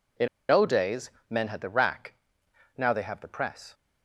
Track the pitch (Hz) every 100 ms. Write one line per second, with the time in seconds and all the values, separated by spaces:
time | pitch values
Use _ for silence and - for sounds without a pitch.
0 | _ _ 120 _ - 165 202 117 92 120
1 | - _ _ 113 110 110 98 113 113 -
2 | - _ _ _ _ _ _ - 127 107
3 | 98 98 - - 131 - - _ _ _